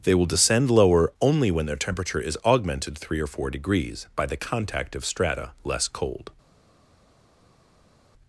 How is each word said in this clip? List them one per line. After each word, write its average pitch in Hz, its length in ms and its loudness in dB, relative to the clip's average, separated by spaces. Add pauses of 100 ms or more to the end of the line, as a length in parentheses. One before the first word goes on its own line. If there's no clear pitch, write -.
They 92 120 4
will 90 100 4
descend 117 460 2
lower 90 500 6
only 135 300 4
when 80 160 0
their 76 80 -4
temperature 87 440 -4
is 78 240 -6
augmented 80 540 0
three 80 220 -4
or 76 80 -2
four 69 240 -6
degrees 71 640 -2
by 76 100 -2
the 73 120 -6
contact 87 600 -6
of 67 80 -8
strata 65 480 -4 (120)
less 67 240 -4
cold. - 440 -8 (2000)